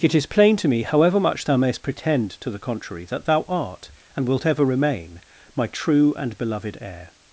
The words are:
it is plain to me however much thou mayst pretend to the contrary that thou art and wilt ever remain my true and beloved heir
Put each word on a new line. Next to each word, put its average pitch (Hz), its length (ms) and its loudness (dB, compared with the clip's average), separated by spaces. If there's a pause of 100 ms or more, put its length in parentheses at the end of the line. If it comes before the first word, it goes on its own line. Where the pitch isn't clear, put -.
it 165 140 2
is 147 100 2
plain 208 320 4
to 180 100 -2
me 117 140 2
however 170 380 4
much 185 260 -2
thou 139 120 2
mayst 127 260 0
pretend 131 480 -2 (100)
to - 80 -6
the 104 80 -8
contrary 101 480 -8
that - 200 -8
thou 160 220 2
art 139 440 -6 (240)
and 131 140 -2
wilt 131 160 0
ever 151 200 2
remain 127 540 -2 (380)
my 120 100 0
true 147 500 2
and 120 200 -6
beloved 107 420 -4
heir 90 320 -14 (220)